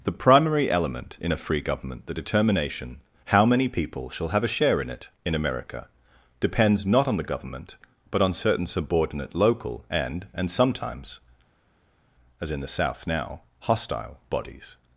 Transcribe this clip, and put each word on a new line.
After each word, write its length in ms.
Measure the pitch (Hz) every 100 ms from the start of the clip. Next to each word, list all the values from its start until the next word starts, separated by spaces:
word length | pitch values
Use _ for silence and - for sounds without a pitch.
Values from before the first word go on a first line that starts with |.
The 80 | -
primary 580 | 85 127 135 160 151 139
element 480 | 87 78 62 - -
in 100 | 85
a 60 | 80
free 240 | - 76
government 460 | 71 69 65 64 -
the 60 |
determination 840 | - 78 104 110 95 73 - 62 62 _ _
how 200 | - 101
many 220 | 113 123 131
people 420 | 95 73 67 64
shall 200 | - 82
have 160 | 104
a 80 | 113
share 280 | - 147 85
in 80 | 64
it 200 | 62 - _
in 100 | -
America 520 | 80 76 62 - 62 - _ _ _ _ _
depends 480 | 90 - 107 104 95
not 220 | 123 139
on 80 | 98
the 120 | 76
Government 460 | 67 65 65 - - _ _ _
but 120 | 95
on 120 | 95
certain 320 | 90 110 -
subordinate 720 | 87 95 73 85 78 73 67
local, 500 | 82 107 117 - 57 -
and 380 | 85 64 82 -
and 160 | - 92
sometimes, 720 | - 131 - - - 65 - _ _ _ _ _ _ _ _ _ _ _ _
as 80 | 80
in 120 | 73
the 60 | 69
South 380 | - 76 -
now, 380 | - 80 57 - _ _
hostile 600 | - 110 - 58 55 67 _
bodies. 460 | 67 - 57 - - _